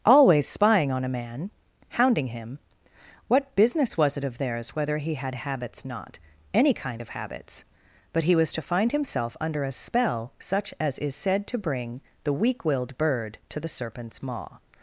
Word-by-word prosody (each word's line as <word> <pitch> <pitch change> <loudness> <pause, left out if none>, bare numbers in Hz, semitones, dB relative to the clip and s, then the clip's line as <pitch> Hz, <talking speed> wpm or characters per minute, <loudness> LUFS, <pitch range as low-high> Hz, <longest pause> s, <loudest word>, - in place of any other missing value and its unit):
Always 230 - +8
spying 205 -9 +5
on 130 0 -1
a 130 - -2
man; 125 - -6 0.4
hounding 240 - +3
him! 120 +2 -9 0.7
What 275 +1 +2
business 245 - +4
was 145 -2 +3
it 140 - -4
of 125 -3 -5
theirs 120 -3 -3
whether 150 0 0
he 155 +2 -3
had 130 -2 -5
habits 125 -1 -6
not... 125 -3 -9 0.4
any 260 +7 +5
kind 120 - -7
of 120 - -10
habits? - - -7 0.5
But 165 - +1
he 175 +3 +4
was 160 -2 +3
to 160 - 0
find 185 - +1
himself 135 - 0
under 155 -3 -2
a 135 - -3
spell 130 - 0
such 200 +2 -1
as 150 -4 -1
is 145 -2 -2
said 195 +6 0
to 245 - -1
bring 130 - -4 0.2
the 145 - 0
weak 235 - 0
willed 135 -4 -1
bird 120 -9 -1
to - - -5
the 165 +2 -5
serpent's 120 -4 -2
maw. 125 -3 -7
145 Hz, 180 wpm, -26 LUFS, 125-195 Hz, 0.7 s, Always